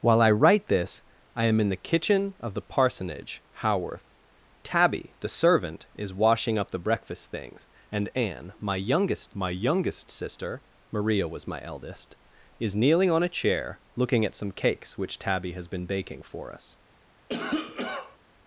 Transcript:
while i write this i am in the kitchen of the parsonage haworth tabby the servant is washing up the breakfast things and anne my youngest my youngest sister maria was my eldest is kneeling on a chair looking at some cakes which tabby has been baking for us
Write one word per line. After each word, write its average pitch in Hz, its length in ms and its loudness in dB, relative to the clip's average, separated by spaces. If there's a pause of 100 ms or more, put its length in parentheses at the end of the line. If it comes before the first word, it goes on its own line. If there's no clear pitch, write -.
while 117 180 6
i 110 120 8
write 160 360 6
this 90 360 0 (320)
i 117 100 0
am 110 160 4
in 104 80 2
the 95 60 0
kitchen 196 640 0
of 104 160 -6
the 101 60 -2
parsonage - 840 -2 (180)
haworth 95 500 -2 (520)
tabby 170 560 2
the 101 100 -6
servant 101 640 2
is 98 200 -6
washing 110 440 4
up 101 140 -2
the 95 80 -4
breakfast 107 500 -2
things 69 380 -12 (240)
and 104 240 0
anne 95 460 -4
my 98 160 -2
youngest 131 580 -2
my 95 160 -2
youngest 117 600 -2
sister 92 520 -8 (280)
maria 104 380 2
was 80 180 -8
my 90 160 -6
eldest 76 540 -12 (420)
is 101 160 -2
kneeling 160 340 4
on 165 140 2
a 180 60 -2
chair 85 500 -2 (160)
looking 120 300 2
at - 100 -4
some 101 160 -6
cakes - 460 -2
which 95 200 -4
tabby 92 360 -4
has 90 160 -10
been 90 160 -4
baking 92 380 -6
for 73 280 -12
us - 240 -16 (1700)